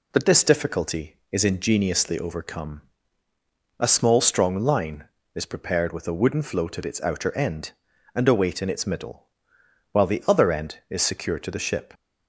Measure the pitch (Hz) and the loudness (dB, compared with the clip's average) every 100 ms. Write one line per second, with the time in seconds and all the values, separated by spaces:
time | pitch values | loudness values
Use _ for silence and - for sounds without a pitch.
0 | _ 127 190 175 - 147 - - 80 82 | _ 0 4 4 4 2 2 -4 -4 -6
1 | 76 _ _ 98 104 92 113 107 98 87 | -8 _ _ 0 0 0 2 2 2 0
2 | - 85 85 82 - 85 76 76 _ _ | -2 -4 -4 -8 -10 -10 -10 -12 _ _
3 | _ _ _ _ _ _ _ _ 123 - | _ _ _ _ _ _ _ _ 0 2
4 | 117 117 - - 92 95 123 139 80 73 | 4 4 4 2 2 2 0 0 -2 -10
5 | - _ _ 85 - - - 87 85 82 | -16 _ _ -10 -8 -10 -2 0 0 -4
6 | - 85 127 151 143 92 85 - 78 - | -6 0 2 0 -2 -2 -2 -4 -8 -4
7 | 82 80 - - 135 78 - _ _ _ | -4 -2 -4 -2 -4 -4 -12 _ _ _
8 | _ - 127 110 92 - 95 92 - 87 | _ 0 2 4 2 -2 -4 -4 -4 -4
9 | 58 - _ _ _ _ _ _ _ 104 | -6 -14 _ _ _ _ _ _ _ 2
10 | 90 104 - 202 98 76 78 - _ 92 | 2 2 2 4 4 2 -4 -12 _ -4
11 | - - - 80 - 90 - 90 - - | -4 -4 -4 -4 -4 -6 -4 -6 -6 -20
12 | _ _ | _ _